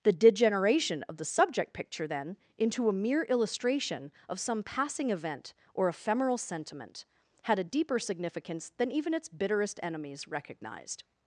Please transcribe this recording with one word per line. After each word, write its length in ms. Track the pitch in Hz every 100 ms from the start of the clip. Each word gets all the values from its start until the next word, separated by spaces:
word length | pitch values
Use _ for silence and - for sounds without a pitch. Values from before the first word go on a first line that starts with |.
The 80 | 214
degeneration 920 | 165 226 202 226 196 196 302 - 156
of 140 | - 160
the 80 |
subject 480 | 160 - 359 233 -
picture, 340 | - - -
then, 320 | 233 147 147 196 _ -
into 300 | 220 226 226
a 60 |
mere 300 | 190 214 294
illustration 880 | - 254 220 - 247 277 - 135 143 - -
of 100 | 185
some 240 | - 220
passing 480 | - - 285 - 269
event 420 | 185 160 135 - _ _
or 140 | - 185
ephemeral 480 | - - 226 262 247
sentiment, 680 | - 165 151 147 110 - - _ _ _
had 160 | - 202
a 60 |
deeper 340 | 175 277 320 240
significance 760 | - 175 175 - - 165 - -
than 140 | 247
even 220 | 294 302
its 140 | 320 -
bitterest 520 | 156 196 208 208 -
enemies 460 | 175 160 143 139 -
recognized. 760 | 147 - - 110 92 64 - - _